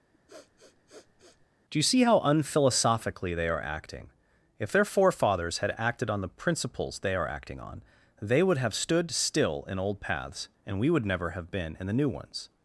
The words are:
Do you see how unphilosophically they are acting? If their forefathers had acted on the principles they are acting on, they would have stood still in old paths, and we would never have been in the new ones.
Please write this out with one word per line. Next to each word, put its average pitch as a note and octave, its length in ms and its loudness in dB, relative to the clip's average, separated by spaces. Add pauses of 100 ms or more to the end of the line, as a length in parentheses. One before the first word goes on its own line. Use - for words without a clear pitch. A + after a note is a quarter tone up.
(1700)
Do - 80 -2
you D3+ 60 2
see B3+ 200 4
how A3+ 160 6
unphilosophically B2 1160 2
they E2+ 140 0
are D#2+ 100 0
acting? D2 500 -10 (480)
If G#2+ 140 -6
their G3+ 140 4
forefathers G#2 720 2
had - 200 -2
acted A2+ 320 -2
on G2+ 120 -2
the F#2 80 -6
principles - 720 -4
they F#2+ 140 -2
are E2+ 140 0
acting C#2 320 -10
on, A#1+ 240 -14 (380)
they A#2+ 200 2
would F#3 160 2
have B2 160 -2
stood E3+ 380 0
still F2 580 0
in F#2+ 120 -4
old G2 200 -2
paths, C#2+ 480 -6 (160)
and G2 140 -4
we C3+ 140 2
would C3 140 2
never F2 260 -2
have E2+ 180 -10
been E2 300 -6
in F#2 80 -6
the A2 120 0
new D3 80 0
ones. - 420 -10 (140)